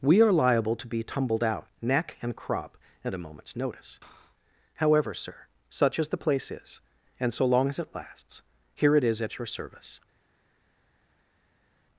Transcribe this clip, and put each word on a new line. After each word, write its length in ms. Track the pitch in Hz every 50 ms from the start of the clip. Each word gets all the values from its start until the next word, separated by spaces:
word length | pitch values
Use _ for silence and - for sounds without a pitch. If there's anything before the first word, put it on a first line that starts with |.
We 180 | 131 135 170 208
are 100 | 226 220
liable 440 | 190 160 127 127 123 117 107 107 117
to 100 | - -
be 160 | 117 117 113 113
tumbled 400 | - - 135 135 120 113 110 120
out 240 | 110 107 85 - _ _ _
neck 360 | 117 120 135 147 165 - - _
and 140 | - 117 113
crop 400 | - - - 113 90 78 - _ _ _ _ _ _ -
at 100 | 127 98
a 40 | 90
moment's 380 | 85 78 76 76 - - -
notice. 460 | 117 131 127 - - - - - - - - - - - _ _ _ _ _ _ _ _ _ _
However, 400 | - 156 151 156 151 147 117 90
sir, 200 | - - - - - - _ _ _ _ _
such 300 | - - 147 135 - -
as 100 | 156 -
the 80 | -
place 340 | - - 156 139 135 - -
is, 300 | 85 76 _ - - - _ _ _ _ _ _ _ _
and 120 | 127 120
so 120 | - - 135
long 240 | 127 123 127 135 139
as 100 | 139 -
it 160 | 120 - -
lasts, 480 | 85 78 - - - - _ - - _ _ _ _ _ _ _
here 220 | - 147 147 151
it 80 | 151 135
is 160 | 117 113 110
at 180 | 113 107 - -
your 80 | 120
service." 540 | - - - 78 69 - - - - - - _ _ _ _ _ _ _ _ _ _ _ _ _ _ _ _ _ _ _ _ _ _ _ _ _ _ _ _ _ _ _ _ _ _ _ _ _ _ _